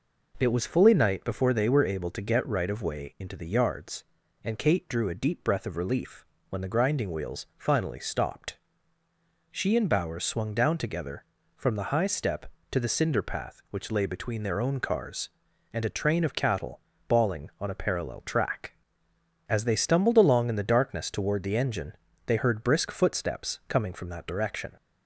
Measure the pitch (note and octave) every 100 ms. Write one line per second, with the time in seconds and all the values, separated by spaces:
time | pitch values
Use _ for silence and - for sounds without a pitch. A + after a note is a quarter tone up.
0 | _ _ _ - B2 A#2+ - F3 G#3+ G3
1 | G#2+ G2 - - B2+ A#2 G#2+ C#3 F#2+ G2
2 | F2 - G2+ A#2 C#3+ G2+ F2+ G#2+ F#2 D2+
3 | C#2 _ F#2 C#2+ E2 A2 A2+ - - -
4 | _ _ _ _ - A2 D3 F3 _ A#2+
5 | G#2 E2+ D#3 F3+ - G2 - E2 F#2 C3
6 | - - _ _ _ F#2+ F#2 A2+ C3 D3+
7 | G2 D#2+ B1+ C#2 - _ - C#3 F2 B1
8 | - - F#2+ - - - _ _ _ _
9 | _ _ _ _ _ - F#3+ A#3 G3 G2+
10 | E2+ E2 - A#2+ A2 G#2+ C3 E3 A2+ E2+
11 | C#2 C#2+ _ _ _ _ B2 G#2+ G2 D3
12 | G3 - G2 D#2 - - _ C3 A#2 -
13 | D#3+ B2+ - D#2 A#1 - _ G2+ - G#2+
14 | F#2+ F2+ - A2+ G#2 F2+ B2+ C3+ - -
15 | - - - _ _ _ _ A#2 A2 -
16 | D3+ E3 E3 - C3 G2+ B1+ - _ _
17 | _ A#2 A2 D#2+ D2 _ G2 F#2 - F2
18 | D2 G#1 - A#2+ G2 - - _ _ _
19 | _ _ _ _ - G#2+ A#2 G#2+ - E3+
20 | G3+ A#3 F3+ B2 A#2+ G#2+ G2+ A#2+ C3+ E2
21 | - - G2 G2+ G2 G#2+ C3 G#2 C#2+ -
22 | _ _ - A#2 B2 A2 A#2+ D3+ - -
23 | F#3 - - C2 - - _ C3 G2+ F2
24 | F2 E2+ - F2+ G#2+ - - - _ _